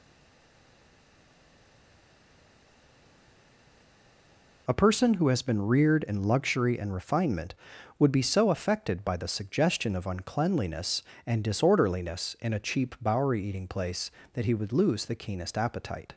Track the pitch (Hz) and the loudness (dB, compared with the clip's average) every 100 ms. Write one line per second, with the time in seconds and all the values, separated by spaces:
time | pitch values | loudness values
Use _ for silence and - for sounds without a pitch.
0 | _ _ _ _ _ _ _ _ _ _ | _ _ _ _ _ _ _ _ _ _
1 | _ _ _ _ _ _ _ _ _ _ | _ _ _ _ _ _ _ _ _ _
2 | _ _ _ _ _ _ _ _ _ _ | _ _ _ _ _ _ _ _ _ _
3 | - _ _ _ _ _ _ _ _ _ | -20 _ _ _ _ _ _ _ _ _
4 | _ _ _ - _ _ - - 208 214 | _ _ _ -20 _ _ -4 4 4 6
5 | 247 190 147 123 - 107 101 127 151 156 | 4 4 4 2 2 0 4 4 6 4
6 | - 104 101 123 - 135 123 120 101 92 | 2 0 2 2 2 0 0 0 -2 -4
7 | - 151 180 85 78 - - - - _ | -2 0 0 -2 -6 -14 -20 -20 -20 _
8 | 143 131 120 196 220 160 - 214 - 90 | 2 4 2 2 2 2 0 -2 -2 -4
9 | 98 90 90 - 98 - 165 - 117 92 | -2 -4 -6 -8 -6 2 2 2 -2 -2
10 | 95 92 - - 170 180 92 80 92 - | -4 -6 -6 -2 0 0 -2 -4 -6 -6
11 | - - - 113 107 101 165 202 104 90 | -8 -14 -4 -2 -2 2 4 4 2 0
12 | 87 82 - - 117 107 - 139 127 - | -6 -8 -10 -8 -6 -4 -4 -4 -4 -2
13 | 107 117 139 113 101 95 92 101 90 90 | 0 0 0 -2 -2 -6 -6 -6 -4 -6
14 | - - - - 110 110 104 127 202 104 | -10 -14 -10 -4 -2 0 0 0 0 0
15 | - 117 - 92 87 110 117 101 - - | -4 -8 -6 -8 -4 -2 -2 -4 -10 -12
16 | - | -12